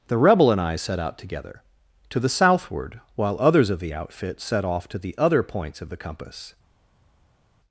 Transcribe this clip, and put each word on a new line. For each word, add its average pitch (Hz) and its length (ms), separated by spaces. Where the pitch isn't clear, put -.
The 120 100
Rebel 160 340
and 98 80
I 82 160
set 90 240
out 82 180
together - 460
to - 100
the 123 100
southward, 175 720
while 101 240
others 143 300
of 92 100
the 80 140
outfit 80 480
set 101 240
off 87 240
to - 80
the 92 200
other 156 260
points 80 380
of 78 80
the 80 80
compass. - 560